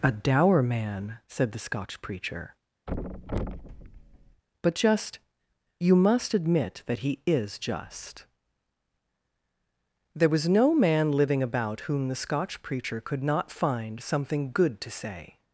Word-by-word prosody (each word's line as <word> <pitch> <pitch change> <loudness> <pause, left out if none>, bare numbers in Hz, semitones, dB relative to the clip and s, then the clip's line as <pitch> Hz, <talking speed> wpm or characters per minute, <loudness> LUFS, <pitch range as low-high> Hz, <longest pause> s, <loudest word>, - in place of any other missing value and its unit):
"A 135 - +5
dour 140 - +5
man," 110 -2 -4
said 130 0 -1
the 115 - -9
Scotch - - -7
Preacher, - - -8 2.1
"but 170 -1 +3
just 215 +3 +1 0.6
you 180 +1 +6
must 210 +6 +4
admit 165 - +1
that 120 0 -2
he 140 +1 -3
is 120 - 0
just." - - -8 1.9
There 165 0 +5
was 160 +1 +1
no 235 - +6
man 155 - +4
living 140 -1 +3
about 115 -3 -3
whom 140 -3 -2
the 130 -1 -4
Scotch 150 +8 -4
Preacher 125 -5 -5
could 135 +4 -5
not 145 +1 -1
find 120 -8 -3
something 145 -1 -3
good 160 - +1
to - - -7
say. - - -10
145 Hz, 125 wpm, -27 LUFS, 120-170 Hz, 2.1 s, you